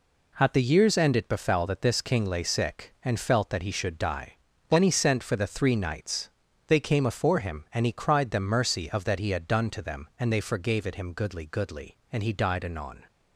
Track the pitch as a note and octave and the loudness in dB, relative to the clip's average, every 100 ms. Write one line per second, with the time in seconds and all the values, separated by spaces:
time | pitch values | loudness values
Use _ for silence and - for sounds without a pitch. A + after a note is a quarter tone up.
0 | _ _ _ - C3+ C#3 B2 E3 A3 F#3 | _ _ _ 0 2 2 4 6 6 4
1 | D#3 A#2+ - A2 - F2+ F2 F#2+ B2 - | 4 2 0 -4 0 0 0 0 0 0
2 | - B2 G2 F2 E2+ - F2 - - _ | 0 0 0 -2 -2 -2 -2 -4 -20 _
3 | C3 A#2 - A#2+ G2 F#2+ F#2+ - F#2+ E2 | -4 -4 2 2 2 -4 -4 -4 -4 -2
4 | F2 C#2+ - _ _ _ _ D#3+ F#3+ - | -4 -4 -10 _ _ _ _ 4 4 4
5 | D3+ B2+ - A2 G#2 - C#3 A#2 E2+ D#2 | 2 2 0 -2 -2 2 2 2 -2 -6
6 | - - - _ _ _ _ D#3 - C#3+ | -6 -8 -8 _ _ _ _ 0 4 2
7 | B2+ - D3 F3+ G2 D2+ - A#2 A#2 - | 2 0 0 0 -2 -8 -6 -2 -2 -2
8 | - D3 B2+ G#2+ G2 A2+ B2+ - - G#2+ | 0 2 2 -2 0 0 0 -2 -4 -4
9 | F#2 F#2+ G#2 F2+ E2+ A2+ A2+ - E2 C#2+ | -2 -2 0 -2 0 -2 0 -6 -8 -10
10 | C#2+ _ A#2+ A2 - G2+ A#2 A2 G2+ F#2 | -12 _ 0 0 -2 -4 0 -2 -2 -6
11 | F2+ E2 G#2 F2+ D#2+ - G2 D2+ - _ | -8 -4 -4 -4 -6 -4 -4 -6 -12 _
12 | _ A#2+ G#2+ G#2 G2 F2+ F2 D#2+ C#2+ - | _ -4 -2 0 0 0 -4 -6 -10 -14
13 | - _ _ | -20 _ _